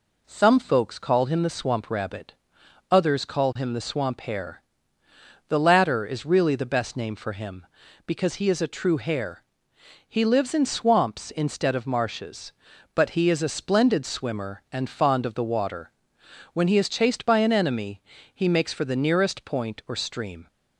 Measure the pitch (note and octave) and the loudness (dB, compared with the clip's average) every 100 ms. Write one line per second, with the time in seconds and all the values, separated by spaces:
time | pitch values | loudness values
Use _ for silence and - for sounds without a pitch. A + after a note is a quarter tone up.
0 | _ _ _ - G#3 B3+ - C3+ A2+ - | _ _ _ 2 4 4 4 0 0 -8
1 | - B2 B2+ E3 E3+ - C3+ A#2 - G#2+ | 0 2 2 0 -2 -2 -2 -2 -2 -4
2 | F#2+ G2 - _ _ _ - _ _ F#3+ | -4 -8 -16 _ _ _ -20 _ _ 2
3 | D#3+ C#3 - D3 C3+ B2+ C3 A#2+ - D3 | 4 -2 -2 -2 -2 -2 -4 -4 -6 -4
4 | C3+ B2+ - G#2 F2 - _ _ _ _ | -4 -4 -6 -6 -8 -14 _ _ _ _
5 | _ _ - - _ D3+ D#3+ F3+ F#3 A#2+ | _ _ -20 -20 _ 2 6 6 4 0
6 | G#2+ B2+ C#3+ F#3 E3 C3 B2+ C3 A#2 B2 | -2 -8 2 2 4 0 0 -2 -2 -6
7 | A2+ G#2+ A2 G2+ G#2 F#2 - _ - - | -6 -6 -8 -8 -10 -12 -18 _ -20 -16
8 | - E3 F3+ - G3+ F3 E3 - F#3 D#3 | -8 -2 -2 0 0 0 -4 -2 0 0
9 | A2+ D3 G2+ E2+ _ _ _ _ - - | 0 -4 -4 -10 _ _ _ _ -20 -20
10 | _ A3 A3 B3+ B3+ D#4+ C4+ - A3+ A3 | _ 0 4 4 2 0 0 2 4 4
11 | A#2+ - - - D3+ - C#3 C3 A#2+ B2 | 2 -4 -12 -4 -4 0 -2 -2 -2 -2
12 | A2+ - F2 - - _ _ - _ - | -2 -4 -12 -14 -18 _ _ -20 _ 0
13 | D3+ E3+ E3+ D#3+ D#3 - - G3+ B3 F3+ | 0 2 2 2 -2 -6 0 4 4 2
14 | C3 - B2 G#2+ G2 G2 _ C3 C3 - | -2 -6 -6 -4 -8 -12 _ -6 -6 2
15 | D3 C3 A#2+ A2+ A2+ A#2 G2 F2 D#2+ _ | 2 2 -2 -4 -2 -2 -2 -6 -14 _
16 | _ _ - - - E3+ F3 G3+ F#3+ - | _ _ -20 -20 -8 -2 2 2 2 0
17 | A#3 - - A3 A3 A3 E3 A#2+ G2+ G2+ | 0 2 2 4 4 2 2 -2 -6 -12
18 | _ - - _ F3+ E3 E3 - C#3 C3 | _ -20 -20 _ 2 2 0 -4 -2 0
19 | D3+ E3+ G3 - - C3+ A2+ G#2+ - A#2+ | 2 2 0 -4 -6 -4 -4 -8 -10 -8
20 | - - G#2 E2 E2+ _ _ | -6 -8 -8 -10 -18 _ _